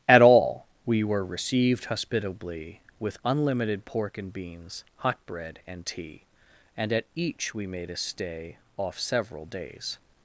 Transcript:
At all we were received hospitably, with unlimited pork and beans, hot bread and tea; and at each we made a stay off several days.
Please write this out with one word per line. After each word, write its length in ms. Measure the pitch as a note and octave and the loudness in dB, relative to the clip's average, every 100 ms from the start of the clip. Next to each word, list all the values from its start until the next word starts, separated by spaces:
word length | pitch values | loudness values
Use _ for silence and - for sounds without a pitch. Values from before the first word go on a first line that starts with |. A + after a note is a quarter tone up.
| - | 10
At 140 | B2 | 10
all 460 | A#2+ A#2+ B2 B2 - _ | 12 10 6 -6 -16 _
we 180 | - A2+ | -2 0
were 220 | G#2 G2+ | 2 0
received 600 | F#2 F2+ - B2+ B2 B2 | -2 -6 -2 2 4 2
hospitably, 960 | - - - A#2 G2 F#2 F2+ E2 D#2+ - - _ | -2 -6 -2 -4 -4 -6 -8 -8 -10 -16 -20 _
with 180 | G#2+ - | -6 -4
unlimited 640 | A#2+ C#3+ D3 B2+ A2 G2+ - | -2 0 0 0 -2 -4 -4
pork 320 | A#2 G#2 - | -4 -4 -8
and 160 | F#2+ | -10
beans, 500 | G2 F2 E2+ E2+ - - _ | -10 -10 -12 -14 -16 -16 _
hot 220 | C3 - - | -4 -4 -10
bread 340 | E2+ D#2+ D#2 - | -10 -10 -14 -14
and 180 | F2+ E2+ | -12 -10
tea; 400 | - D#2+ - _ _ _ - _ - | -10 -12 -14 _ _ _ -20 _ -8
and 160 | A2 | -2
at 140 | A2+ - D#3+ | -2 -4 -4
each 400 | E3+ - - | -4 -4 -8
we 120 | A2 F#2+ | -6 -8
made 240 | F#2 E2+ | -8 -8
a 60 | F2 | -8
stay 640 | - - F#2 E2 E2 - _ - | -8 -6 -8 -8 -12 -16 _ -6
off 200 | F#2+ - | -6 -6
several 480 | - B2 G#2 D#2 D#2 | -2 -2 -2 -10 -10
days. 520 | F#2+ D2 - - - _ _ | -10 -10 -10 -12 -12 _ _